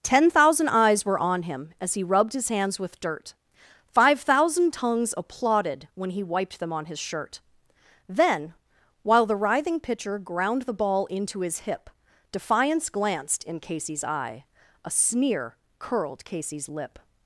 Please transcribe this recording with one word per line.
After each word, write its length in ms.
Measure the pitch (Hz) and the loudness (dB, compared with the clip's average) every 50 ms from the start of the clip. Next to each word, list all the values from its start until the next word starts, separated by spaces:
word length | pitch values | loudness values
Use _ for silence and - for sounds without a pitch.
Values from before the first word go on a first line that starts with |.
| - | 0
Ten 280 | - 254 277 320 339 | 4 4 6 6 6
thousand 360 | - 330 294 311 320 - 320 285 | 6 6 6 6 6 4 2 2
eyes 360 | - 226 226 214 208 202 - | 4 4 6 6 4 4 2
were 140 | 196 196 - | -2 -2 0
on 240 | - 180 185 180 170 | 0 0 0 -2 -4
him 300 | 175 147 127 147 160 _ _ | -6 -8 -8 -10 -14 _ _
as 140 | 185 175 - | -6 -4 -2
he 100 | 202 185 | -4 -2
rubbed 300 | 175 190 196 214 220 - | 2 2 2 2 2 -2
his 160 | 269 240 - | -6 -4 -2
hands 300 | 226 202 196 196 196 - | -2 -2 -2 -2 -4 -6
with 200 | 190 175 - _ | -8 -10 -10 _
dirt, 340 | - 165 156 - _ - - _ _ _ _ _ - _ _ _ _ | -8 -8 -8 -8 _ -20 -20 _ _ _ _ _ -20 _ _ _ _
Five 360 | _ _ 240 240 285 294 240 | _ _ 6 6 6 6 4
thousand 500 | - - 269 269 311 339 302 349 349 339 | 2 2 4 4 4 4 4 4 2 2
tongues 420 | - - - 240 233 233 240 220 - | 2 0 0 0 2 0 0 -2 -4
applauded 720 | - - - - - 247 226 220 208 190 170 135 135 - _ _ | -6 -10 -10 -8 -2 0 2 2 2 2 -2 -6 -8 -12 _ _
when 160 | 185 185 185 | -8 -8 -6
he 120 | 180 202 196 | -6 -6 -4
wiped 380 | 170 170 185 190 185 - - | -2 -2 -2 -2 -4 -8 -10
them 100 | 175 165 | -8 -6
on 140 | 165 156 151 | -6 -6 -6
his 120 | 165 156 | -8 -10
shirt; 440 | 147 - - - 156 143 _ - - _ _ _ _ _ _ _ _ _ _ _ _ _ | -10 -10 -8 -8 -8 -8 _ -14 -20 _ _ _ _ _ _ _ _ _ _ _ _ _
Then, 480 | - 185 240 339 349 214 156 147 165 - _ _ _ _ _ _ _ _ _ _ | -4 2 2 4 4 4 0 -4 -10 -14 _ _ _ _ _ _ _ _ _ _
while 220 | 208 226 240 226 | 4 4 4 6
the 100 | 208 214 | 4 0
writhing 460 | 196 214 202 226 285 302 359 330 320 | 0 0 0 0 0 0 -2 -4 -4
pitcher 360 | - - 233 - - 202 202 | -2 -4 -6 -6 -4 -6 -6
ground 460 | 208 185 - 175 175 185 202 240 269 247 | -8 -8 -6 -4 -2 -2 0 -2 -2 -4
the 100 | - 220 | -6 -4
ball 320 | 190 214 196 196 196 196 | -2 -2 0 0 0 -2
into 340 | - 180 196 202 196 - 196 | -2 -4 -6 -6 -6 -4 -6
his 180 | 180 175 165 - | -4 -4 -6 -6
hip, 300 | - 214 175 - _ - _ _ _ _ _ _ _ _ | -6 -8 -8 -8 _ -20 _ _ _ _ _ _ _ _
Defiance 580 | - 190 - - 220 226 262 294 320 330 - - | -10 -10 -2 0 2 2 2 2 0 -2 -2 -4
glanced 540 | - 202 208 214 185 151 139 147 - - - | -4 -2 -2 -2 -2 -4 -4 -6 -6 -6 -4
in 160 | 156 165 160 | -10 -10 -10
Casey's 440 | - - 170 156 - - 156 147 - | -8 -8 -8 -8 -6 -8 -8 -6 -6
eye, 420 | - 151 147 127 117 113 123 - _ _ _ _ _ _ _ _ | -4 -4 -4 -6 -8 -10 -14 -18 _ _ _ _ _ _ _ _
a 60 | 160 | -4
sneer 680 | - - - - 214 247 269 277 214 147 123 117 _ _ _ _ _ | -2 0 0 2 2 2 0 2 0 -2 -4 -8 _ _ _ _ _
curled 480 | _ - - 254 220 165 139 135 - - | _ -8 -4 -2 -2 -2 -4 -8 -14 -14
Casey's 420 | - 196 165 151 - 151 151 139 | -10 -8 -8 -6 -8 -8 -10 -10
lip. 300 | - 147 156 143 - _ - _ _ _ _ _ | -10 -10 -10 -10 -12 _ -20 _ _ _ _ _